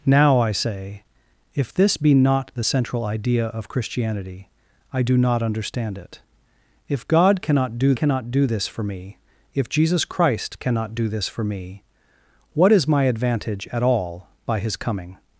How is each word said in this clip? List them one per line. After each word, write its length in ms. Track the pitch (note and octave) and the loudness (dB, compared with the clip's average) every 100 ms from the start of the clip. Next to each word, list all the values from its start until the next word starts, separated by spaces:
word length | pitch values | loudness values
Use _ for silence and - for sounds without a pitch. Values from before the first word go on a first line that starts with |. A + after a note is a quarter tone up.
Now, 340 | C#3 C#3 D3+ C3 | 4 6 6 4
I 120 | A2+ | 2
say, 520 | G2+ A#2+ G2 G2 G2+ _ _ _ _ _ | 0 -4 -6 -10 -12 _ _ _ _ _
if 180 | - B2+ | -6 -4
this 260 | - G3+ - | 2 0 2
be 180 | D3 | 4
not 360 | C#3 C3 C3+ C3 | 6 4 2 -2
the 80 | - | -6
central 420 | A2+ C3+ A#2+ A#2+ | -2 -2 -2 -4
idea 440 | A2 A2 A2+ A#2+ A2+ | -4 -4 0 0 -2
of 200 | A2 - | -6 -6
Christianity, 800 | C3 - - A2+ G#2+ F#2 F#2 - _ _ _ _ | -6 -4 -4 -2 -4 -6 -12 -16 _ _ _ _
I 80 | C3 | -2
do 160 | A#2+ B2 | 2 4
not 260 | B2 A#2+ | 4 2
understand 540 | A2+ G#2+ G#2 B2 A2+ G2 | 0 -2 -4 -6 -6 -8
it. 240 | E2+ - _ _ _ _ _ _ _ | -14 -20 _ _ _ _ _ _ _
If 200 | C#3 - | -6 2
God 340 | D#3+ F#3 G3 | 4 4 2
cannot 360 | - C#3+ B2+ A#2+ | 2 0 0 0
do 160 | C3+ | 0
cannot 360 | B2+ D3 C3 A#2 | 2 0 0 -2
do 160 | C3 | 0
this 220 | C3+ A2 - | 0 0 -4
for 160 | - | -4
me 340 | G#2 F#2+ F#2+ - _ _ _ | -6 -6 -12 -18 _ _ _
if 140 | C#3+ B2+ | -6 -2
Jesus 380 | D3+ D#3+ F3 | 0 2 0
Christ 560 | - - E3 A2 - - | -2 0 0 0 -6 -6
cannot 340 | B2+ A#2 A2 | -2 -2 -2
do 140 | A2 A2+ | -4 -4
this 180 | G#2+ - | -2 -6
for 160 | - | -4
me, 400 | G#2+ G2 F#2 F#2+ _ _ _ _ _ _ _ | -4 -4 -8 -14 _ _ _ _ _ _ _
what 180 | D3 F#3+ | 2 4
is 160 | G#3 C#3 | 4 4
my 160 | D3 | 2
advantage 640 | C3+ A#2 B2 A2+ - G2 - | 2 2 0 -2 -4 -8 -6
at 100 | A#2+ | -2
all 480 | B2 A#2 F2 F2 - _ | 0 0 -2 -10 -16 _
by 160 | - A2 | -6 -4
His 160 | G#2+ - | -4 -4
coming? 400 | - G2 F2+ F2+ _ | -6 -6 -8 -18 _